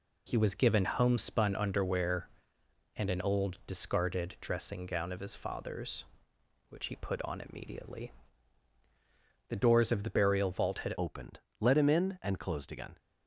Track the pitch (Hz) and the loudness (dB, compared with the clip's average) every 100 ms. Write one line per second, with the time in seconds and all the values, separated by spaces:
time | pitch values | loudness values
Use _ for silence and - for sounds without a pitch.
0 | _ _ - 117 107 - 120 104 90 - | _ _ -2 2 2 4 4 4 2 2
1 | 123 120 - - 104 101 101 98 95 92 | 2 4 2 2 0 0 0 0 2 0
2 | 87 90 - - _ _ _ _ _ - | 2 -2 -4 -20 _ _ _ _ _ -4
3 | 98 90 98 101 98 92 - 98 - 92 | -2 0 2 2 0 -4 -4 -2 0 0
4 | 90 90 87 - - 90 - 92 90 87 | 0 -2 -4 -8 -6 0 0 -2 -4 -4
5 | 87 92 98 - - - - - 123 - | -4 -6 -6 -6 -6 -6 -8 -6 -4 -4
6 | - - _ _ _ _ _ - - - | -6 -20 _ _ _ _ _ -10 -8 -8
7 | - 98 - 87 - - - - - 110 | -6 -6 -6 -8 -10 -12 -10 -10 -10 -10
8 | 120 - - _ _ _ _ _ _ _ | -10 -14 -20 _ _ _ _ _ _ _
9 | _ _ _ _ _ 101 117 117 113 107 | _ _ _ _ _ 2 4 6 6 2
10 | 104 110 101 98 98 90 95 98 101 95 | 0 2 4 4 0 0 -2 0 -4 -2
11 | 87 - 60 - _ _ 113 143 143 160 | -4 -4 -14 -16 _ _ 2 4 4 4
12 | 190 185 101 95 - 76 - 64 53 - | 2 -2 -4 -2 -2 -4 -6 -10 -12 -14
13 | _ _ | _ _